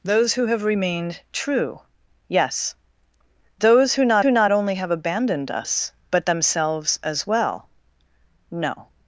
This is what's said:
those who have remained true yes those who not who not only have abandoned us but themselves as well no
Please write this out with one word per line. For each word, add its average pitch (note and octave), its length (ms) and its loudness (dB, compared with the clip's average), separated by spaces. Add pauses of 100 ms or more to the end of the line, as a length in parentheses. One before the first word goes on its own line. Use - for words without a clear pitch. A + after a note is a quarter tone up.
those A3 300 2
who B3 140 0
have A3 160 -2
remained F3+ 580 -2 (100)
true G#3 480 -4 (480)
yes E3+ 460 -2 (840)
those B3 340 6
who C4+ 100 2
not A3 220 4
who C4+ 100 4
not A3 220 4
only G3+ 240 0
have F#3 160 -6
abandoned E3+ 640 -2
us - 400 -6 (180)
but F3+ 160 0
themselves D#3 760 -2
as D3+ 240 -6
well F#3+ 420 -2 (840)
no E3 380 -6 (200)